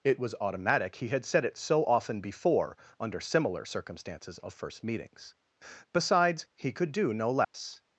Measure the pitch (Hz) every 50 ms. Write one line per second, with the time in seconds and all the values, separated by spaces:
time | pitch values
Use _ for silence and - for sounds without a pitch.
0 | _ 139 131 120 123 113 98 - 104 98 92 95 92 107 135 131 95 95 - -
1 | 135 110 131 135 123 - - 165 127 110 - - - - 156 156 156 - 120 113
2 | - - 117 104 95 101 98 - - 180 151 104 80 - 87 _ - - - _
3 | 113 110 92 87 - - - 160 151 107 90 - - - - 98 87 - 92 87
4 | - - 85 80 - - 87 - - 104 - - - 73 - - - 113 113 95
5 | - - _ - - - _ _ _ _ _ _ - - - - - _ - 175
6 | 165 - 202 175 175 175 170 160 - _ _ _ - 135 - - 175 156 139 202
7 | 208 131 107 110 110 117 131 135 110 _ - - - - - - _ _ _